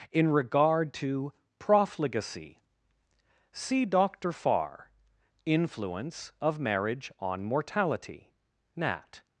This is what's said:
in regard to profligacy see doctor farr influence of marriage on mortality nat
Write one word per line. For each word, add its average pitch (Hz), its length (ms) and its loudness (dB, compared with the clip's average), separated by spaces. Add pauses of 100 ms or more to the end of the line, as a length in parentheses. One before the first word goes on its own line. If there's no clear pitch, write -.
in 160 220 4
regard 147 640 2
to 139 380 -4 (280)
profligacy 120 1000 0 (920)
see 262 340 -2
doctor 190 460 2
farr 82 600 -2 (540)
influence 147 840 -2 (100)
of 151 180 0
marriage 110 600 0
on 92 240 -4
mortality 139 920 -4 (420)
nat 113 460 -6 (180)